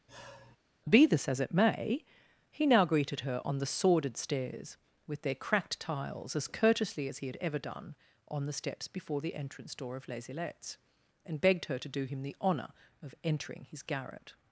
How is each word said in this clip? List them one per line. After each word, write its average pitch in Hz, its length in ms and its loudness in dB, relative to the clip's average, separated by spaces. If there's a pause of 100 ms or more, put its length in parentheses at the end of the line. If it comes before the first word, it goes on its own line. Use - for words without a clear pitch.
(880)
Be 240 180 10
this - 220 2
as 131 120 0
it - 140 -2
may, 220 500 2 (460)
he 302 160 0
now 233 180 8
greeted 151 380 2
her 127 220 -2
on 139 140 0
the 135 80 0
sordid 156 520 2
stairs - 580 -4 (320)
with 151 140 -6
their 135 140 -2
cracked - 460 -2
tiles 139 560 -6
as 143 120 -2
courteously 220 600 2
as 135 120 -6
he 143 80 -6
had 127 120 -6
ever 147 200 -2
done - 360 -8 (340)
on 143 180 -2
the 147 60 -4
steps - 360 -8
before 156 320 -4
the 156 140 -4
entrance 139 400 -10
door 127 220 -8
of 131 120 -12
Les 123 200 -8
Ilettes, - 480 -8 (480)
and 156 160 -6
begged 190 260 4
her 131 120 -2
to - 100 -8
do 139 160 -2
him 135 180 -6
the 139 180 -6
honour 175 300 2 (320)
of 143 120 -12 (100)
entering - 400 -2
his - 180 -14
garret. - 520 -8 (180)